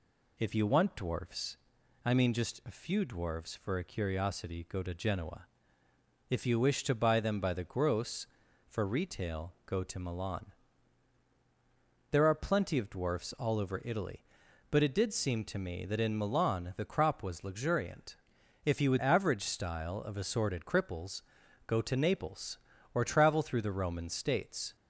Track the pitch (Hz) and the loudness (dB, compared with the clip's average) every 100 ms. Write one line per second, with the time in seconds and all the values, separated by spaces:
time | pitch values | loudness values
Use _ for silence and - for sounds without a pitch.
0 | _ _ _ _ 110 110 104 139 196 - | _ _ _ _ 0 2 4 4 4 -2
1 | 90 82 - - - - _ _ _ _ | -4 -4 -6 -10 -10 -12 _ _ _ _
2 | 120 127 123 117 110 - 120 - - 202 | 2 4 4 2 -2 -4 -16 -14 -4 -2
3 | 156 95 85 80 78 - - 92 87 - | -2 -2 -2 -2 -6 -10 -4 -2 -2 -2
4 | 101 95 98 - 87 85 85 95 90 87 | 0 0 0 -2 -6 -8 -4 -4 -4 -2
5 | 110 95 80 - - _ _ _ _ _ | 0 0 -2 -8 -18 _ _ _ _ _
6 | _ _ _ 127 123 117 131 139 - 117 | _ _ _ -2 2 4 4 2 -2 2
7 | 117 113 107 104 92 87 90 120 151 110 | 4 4 2 0 0 -2 -4 0 2 2
8 | 120 - - _ _ _ _ - 98 123 | -2 -8 -12 _ _ _ _ -2 0 0
9 | 185 - 87 80 85 - - 95 92 90 | -2 -4 -4 -4 -8 -14 -4 -2 -2 -6
10 | 87 87 95 87 - - _ _ _ _ | -6 -4 -4 -4 -10 -20 _ _ _ _
11 | _ _ _ _ _ _ _ _ _ _ | _ _ _ _ _ _ _ _ _ _
12 | _ 143 156 151 - 196 196 147 101 95 | _ 4 4 4 2 0 2 -2 -2 -2
13 | 90 87 - - 117 107 95 95 120 110 | -2 -2 -4 -4 0 0 0 -4 -4 -4
14 | 92 - _ _ - - _ 147 147 131 | -4 -8 _ _ -20 -20 _ 2 2 2
15 | 233 - 139 113 107 98 90 90 90 107 | 0 0 0 0 -2 -4 -4 -4 -2 0
16 | 110 107 104 135 170 95 87 92 107 - | 0 0 0 2 2 0 -4 -6 -4 2
17 | 156 - 95 85 98 95 143 170 87 - | 2 2 -6 -6 -8 -4 0 0 -2 -12
18 | - - _ _ _ _ - 139 139 131 | -18 -20 _ _ _ _ 0 2 4 4
19 | 127 180 196 107 - - 90 82 80 98 | 6 4 4 0 -2 -4 -4 -4 -4 -4
20 | - 101 95 117 107 87 - 185 - 82 | -6 -6 -2 0 0 0 0 0 0 -8
21 | 90 - _ - - - - 113 - 131 | -8 -12 _ -20 -20 -20 -2 0 0 0
22 | 156 190 80 - - - _ - - 120 | 2 0 -4 -10 -12 -14 _ -20 -4 -2
23 | 120 156 156 156 147 123 104 95 90 85 | 2 6 6 6 0 -2 0 0 -2 -2
24 | 85 - - 120 - - - - | -6 -4 0 -2 -2 -10 -10 -10